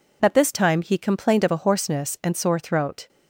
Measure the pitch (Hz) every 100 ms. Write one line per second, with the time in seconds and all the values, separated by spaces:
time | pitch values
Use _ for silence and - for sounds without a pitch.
0 | _ _ 208 - 285 - 185 160 - 190
1 | - 196 - 220 190 165 196 196 - 143
2 | 143 - 175 170 180 170 - 160 143 -
3 | - _